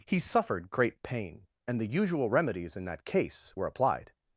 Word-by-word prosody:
He 195 Hz, -, +3 dB
suffered 165 Hz, -, +1 dB
great 125 Hz, -3 st, +2 dB
pain, 100 Hz, -6 st, -7 dB, 0.2 s
and 120 Hz, -1 st, -1 dB
the 110 Hz, -, 0 dB
usual 170 Hz, -, +1 dB
remedies 85 Hz, -4 st, +2 dB
in 95 Hz, -2 st, -7 dB
that 85 Hz, -3 st, -8 dB
case -, -, -1 dB
were -, -, -2 dB
applied. -, -, +1 dB
115 Hz, 180 wpm, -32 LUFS, -, 0.2 s, He